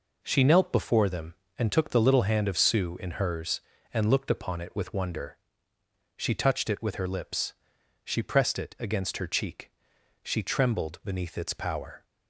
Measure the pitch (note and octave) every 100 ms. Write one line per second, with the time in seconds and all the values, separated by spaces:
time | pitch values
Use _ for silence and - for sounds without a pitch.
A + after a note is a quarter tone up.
0 | _ _ - - C3+ F3 F#3 A2+ - A#2
1 | G2+ E2+ D#2+ - _ - G#2+ - D#3 A#2+
2 | A2+ C3 G#2 A2 G2+ F#2 - A2 F2+ F2
3 | F#2 - F#2 E2 D#2+ - _ _ _ A2+
4 | G#2+ C3+ - - - E2+ E2+ G2+ F#2 G2
5 | F#2 D#2 C#2+ - _ _ _ _ _ _
6 | _ - - A2+ C#3 - - G#2 G#2+ -
7 | F#2 F#2 E2 - - _ _ _ _ _
8 | - - - C#3 B2+ - D#2 - A2+ G2+
9 | F#2+ - F2+ - F#2+ - - _ _ _
10 | _ _ - A2+ - - B2+ G2+ D#2+ -
11 | G2+ F#2 F2 - E2 - F2+ D#2 C#2 -
12 | _ _